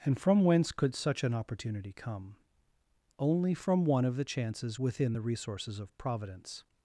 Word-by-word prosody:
And 135 -4 +1
from 195 +1 +6
whence 170 -2 +6
could 135 -3 0
such 145 -1 -1
an 125 -3 +1
opportunity 110 -3 -6
come? 100 -3 -10 0.8
Only 175 +5 +2
from 180 +2 +2
one 135 -5 +4
of 125 0 0
the 145 - -1
chances 120 -3 -5
within 130 -1 0
the 115 -1 -3
resources 110 -2 -5
of 100 -2 -13
Providence. 105 -7 -7
125 Hz, 165 wpm, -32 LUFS, 110-145 Hz, 0.8 s, from